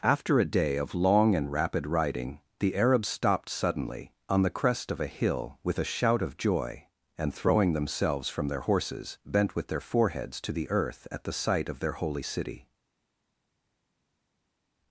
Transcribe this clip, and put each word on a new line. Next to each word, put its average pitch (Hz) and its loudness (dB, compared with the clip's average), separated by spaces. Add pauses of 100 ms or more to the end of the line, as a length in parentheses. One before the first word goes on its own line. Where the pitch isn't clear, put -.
After 139 4
a 87 2
day 78 2
of 73 -2
long 98 6
and 71 0
rapid 78 -2
riding, 73 -2 (220)
the 98 0
Arabs 117 2
stopped - 0
suddenly, 62 -4 (160)
on 98 4
the 92 4
crest - -2
of 78 -4
a 73 0
hill, 67 -2
with 85 0
a 80 -2
shout 117 0
of 71 -6
joy, 65 -2 (320)
and 78 -2
throwing 95 4
themselves 73 -2
from 76 -4
their 71 -4
horses, 82 -2
bent 101 0
with 85 -4
their 73 -2
foreheads 82 -2
to - -6
the 76 -4
earth 82 -2
at - -8
the 80 -6
sight 87 -2
of 76 -8
their 78 -2
holy 73 -4
city. - -8 (2250)